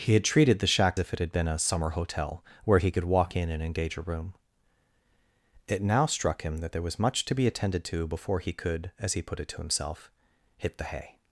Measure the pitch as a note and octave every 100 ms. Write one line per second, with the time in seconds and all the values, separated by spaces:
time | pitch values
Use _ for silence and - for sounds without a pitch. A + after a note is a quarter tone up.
0 | - A2 - - D3 G2+ G2 - F#3+ F#2
1 | F2 - E2+ F2 E2 D#2+ - F2+ D#2+ E2
2 | E2+ - D2 D#2 - - - F#2+ F#2 F#2
3 | F2 F#2 F2 F2+ E2+ D#2+ D#2+ E2 D#2+ -
4 | D#2+ E2 E2+ - _ _ _ _ _ _
5 | _ _ _ _ _ - - G2+ G2+ A#2
6 | D3+ - - - D#2+ D#2+ E2 E2+ E2+ -
7 | A#2 - - C3+ B2 - G2+ F2+ - E2+
8 | E2 E2 - F#2 F2 - F2 E2 F2+ _
9 | G2+ - D#2+ D#2 D2 - E2 - D2+ -
10 | - _ _ _ _ _ E2 - - D2
11 | - _ _